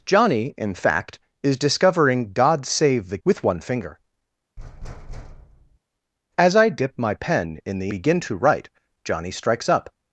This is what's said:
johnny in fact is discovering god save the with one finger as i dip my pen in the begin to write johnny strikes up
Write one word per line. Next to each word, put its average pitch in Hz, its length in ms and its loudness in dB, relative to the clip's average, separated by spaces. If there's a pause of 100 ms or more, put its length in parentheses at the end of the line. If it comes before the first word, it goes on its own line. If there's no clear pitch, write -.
johnny 175 540 2
in 104 160 -4
fact - 460 -2 (240)
is 135 180 0
discovering 143 720 2
god 135 320 2
save 127 440 0
the 95 140 -6
with 196 180 0
one 92 200 0
finger 107 360 -8 (2500)
as 180 160 4
i 220 140 6
dip 131 280 -4
my 110 160 -2
pen 90 520 -4
in 98 120 -6
the 95 160 -4
begin 104 340 0
to - 120 -8
write 104 340 0 (360)
johnny 87 260 -4
strikes - 380 -2
up - 260 -2 (180)